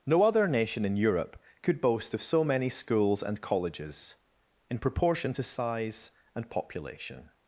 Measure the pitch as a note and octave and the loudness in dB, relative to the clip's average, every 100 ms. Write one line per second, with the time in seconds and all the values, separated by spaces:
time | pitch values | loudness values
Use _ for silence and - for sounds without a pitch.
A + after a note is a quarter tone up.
0 | - E3 G#3+ A3 G3 B2+ A2 - G2+ G2+ | 4 6 6 4 2 2 0 0 0 2
1 | A2 F2+ - - - _ - D3 B2+ A2+ | 2 2 -2 -10 -20 _ -2 2 2 0
2 | - C#3+ - D#3+ D#3 C3 B2+ - - A2 | -2 -4 0 2 2 0 0 -2 2 2
3 | G2+ G2+ G#2 G#2+ - F#2+ F2 - D2+ C#2+ | 4 2 -2 -6 -2 -2 -2 -6 -8 -6
4 | - - _ _ _ _ _ A#2+ C3+ - | -8 -10 _ _ _ _ _ -2 -2 0
5 | F3 E3 C3 B2+ B2+ - A#2+ A2+ A2 A2 | 0 0 -2 -2 -2 -2 -2 -2 -4 -4
6 | - _ _ A#2 A#2 - - F2 C#2 D2+ | -6 _ _ -10 -6 -6 -6 -10 -10 -10
7 | - B1+ B1+ _ | -12 -12 -18 _